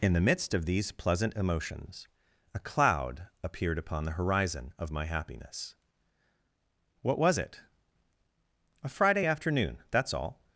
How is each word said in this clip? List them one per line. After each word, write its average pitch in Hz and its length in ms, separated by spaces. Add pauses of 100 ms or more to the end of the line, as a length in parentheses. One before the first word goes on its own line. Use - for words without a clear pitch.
In 95 120
the 85 60
midst 120 360
of 85 100
these 95 260
pleasant 90 440
emotions, - 720 (480)
a - 40
cloud 78 680 (160)
appeared 85 340
upon 78 260
the 80 100
horizon 87 680
of 82 100
my 76 160
happiness. 78 720 (1300)
What 123 160
was 160 200
it? - 260 (1200)
A 139 40
Friday 196 380
Afternoon, 147 540 (120)
that's 127 220
all. 67 260 (160)